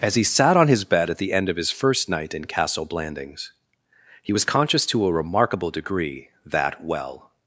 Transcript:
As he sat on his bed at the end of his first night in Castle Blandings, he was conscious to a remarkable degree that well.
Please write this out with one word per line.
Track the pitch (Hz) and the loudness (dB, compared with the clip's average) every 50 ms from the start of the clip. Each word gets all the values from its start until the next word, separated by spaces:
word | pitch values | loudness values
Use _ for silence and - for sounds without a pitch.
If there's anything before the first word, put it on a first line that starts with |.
As | - 107 - | 0 2 2
he | 120 104 | 2 0
sat | - - - 135 156 185 | 2 4 4 4 6 6
on | 175 160 | 6 6
his | 151 131 104 98 | 6 6 4 4
bed | _ 98 85 85 82 | _ 2 2 2 0
at | 85 - | -2 -4
the | 98 95 | -4 0
end | 92 95 95 | 0 0 0
of | 92 85 | 0 -2
his | 87 82 - | -2 -4 -4
first | - - - 135 131 - - - | -4 0 0 0 0 0 -2 -2
night | 90 80 78 78 - | -2 -4 -4 -6 -6
in | 80 78 | -8 -8
Castle | - - 90 80 76 - 82 80 | -4 -2 -2 0 0 -2 -6 -6
Blandings, | 80 85 82 78 76 76 71 69 71 73 - - - _ _ _ _ _ _ _ _ _ _ _ - - - _ | -4 -4 -4 -4 -6 -6 -8 -10 -12 -12 -14 -16 -16 _ _ _ _ _ _ _ _ _ _ _ -20 -20 -12 _
he | - | -2
was | 104 104 - | 0 0 0
conscious | - - 139 147 147 - 151 - | 2 2 2 2 4 2 0 0
to | - - 117 101 | 0 0 2 2
a | 92 | 2
remarkable | 85 82 78 82 90 104 120 - - 92 90 85 | 2 0 -2 0 0 -2 0 -2 -4 -4 -4 -4
degree | 76 80 76 - 98 92 82 73 67 67 - _ _ _ _ | -6 -6 -6 -4 -4 -4 -4 -4 -6 -12 -16 _ _ _ _
that | 76 78 78 71 71 - - 82 | -4 -2 -2 -2 -2 -4 -6 -6
well. | 80 82 73 67 67 65 65 - _ _ _ _ | -6 -4 -4 -6 -10 -12 -16 -20 _ _ _ _